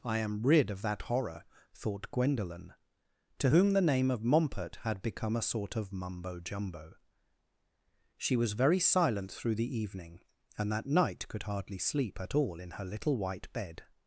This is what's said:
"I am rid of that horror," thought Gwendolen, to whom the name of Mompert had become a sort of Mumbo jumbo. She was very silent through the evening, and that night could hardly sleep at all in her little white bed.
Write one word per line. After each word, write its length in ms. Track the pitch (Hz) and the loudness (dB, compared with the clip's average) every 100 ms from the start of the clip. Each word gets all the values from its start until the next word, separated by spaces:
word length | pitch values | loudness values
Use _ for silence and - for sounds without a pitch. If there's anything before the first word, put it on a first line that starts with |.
"I 140 | 120 110 | 0 0
am 260 | 107 107 | 0 0
rid 260 | 120 160 107 | 4 6 4
of 100 | 95 | -2
that 220 | 107 104 | -4 -4
horror," 420 | - 123 107 82 - - _ | -2 -2 -2 -8 -16 -20 _
thought 360 | - 110 101 - | -6 -6 -4 -4
Gwendolen, 640 | - 131 131 92 87 85 - _ _ _ _ _ _ | 0 0 0 -2 -6 -12 -20 _ _ _ _ _ _
to 140 | 131 | 6
whom 220 | 160 202 | 8 8
the 100 | 196 | 6
name 280 | 175 131 131 | 4 4 2
of 120 | 120 | 2
Mompert 540 | 113 151 156 - 85 - | 4 4 4 -2 -4 -4
had 260 | 113 101 | -4 -2
become 340 | 113 - 110 113 | -4 -2 -2 0
a 60 | |
sort 340 | - 113 101 117 | -2 -4 -2 -4
of 160 | 98 | -4
Mumbo 480 | 95 92 90 90 90 | -6 -6 -6 -8 -8
jumbo. 560 | 85 101 101 82 78 - _ _ _ _ _ _ _ _ _ _ _ _ | -6 -4 -4 -6 -14 -20 _ _ _ _ _ _ _ _ _ _ _ _
She 200 | - 123 | -2 0
was 180 | 117 | 0
very 260 | 104 135 180 | 2 2 4
silent 520 | - 185 160 101 95 | 2 4 2 0 -4
through 240 | - 117 107 | -4 -2 0
the 220 | 120 117 | 0 -2
evening, 440 | 104 98 82 90 _ _ _ - | -4 -6 -12 -18 _ _ _ -4
and 140 | 104 | -2
that 140 | 107 135 | -2 2
night 420 | 160 131 90 - | 2 2 -2 -8
could 160 | 107 | -6
hardly 340 | 107 101 - 95 | -4 -4 -4 -6
sleep 420 | - 147 117 - | -2 -2 -2 -4
at 140 | 92 | 0
all 280 | 143 123 85 | 0 0 -4
in 120 | 90 | -10
her 140 | - 95 | -8 -6
little 320 | 104 156 127 | -2 -2 0
white 340 | 95 95 - | -2 -4 -8
bed. 320 | 123 90 82 - _ | -8 -8 -10 -18 _